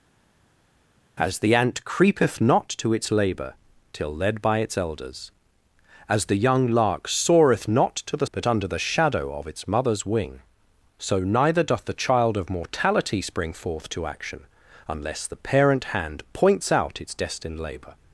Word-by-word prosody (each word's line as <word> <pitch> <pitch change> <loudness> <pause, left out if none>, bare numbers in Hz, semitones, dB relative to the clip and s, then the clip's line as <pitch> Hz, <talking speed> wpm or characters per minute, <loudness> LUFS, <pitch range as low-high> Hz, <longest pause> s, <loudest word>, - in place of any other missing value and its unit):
As 90 -4 -1
the 105 +2 +2
ant 120 0 +3
creepeth 175 - +2
not 115 - +4
to 115 - 0
its 110 0 -1
labour 95 - -1 0.4
till 75 - -6
led 105 +6 -2
by 110 0 +2
its 110 -2 -3
elders; 75 -7 -7 0.8
as 105 -3 +1
the 100 - +1
young 130 +3 +3
lark 115 -6 +1
soareth 170 -2 +5
not - - +2
to - - -4
the - - -1
but - - -6
under 110 -5 +1
the - - -5
shadow 70 +1 0
of 75 +2 -10
its 75 - -11
mother's 115 -5 0
wing, 95 - -3 0.6
so 100 - -1
neither 125 - +3
doth 125 -9 -2
the - - -8
child 120 -4 +2
of 95 -2 -5
mortality 85 -3 -1
spring 80 0 -5
forth 80 0 -8
to - - -6
action - - -9 0.5
unless 75 0 -7
the - - -8
parent 135 -2 +3
hand 75 -5 -5
points 195 +2 +3
out - - 0
its - - -10
destined 80 0 -7
labour. 80 -1 -11
105 Hz, 160 wpm, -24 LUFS, 80-120 Hz, 0.8 s, soareth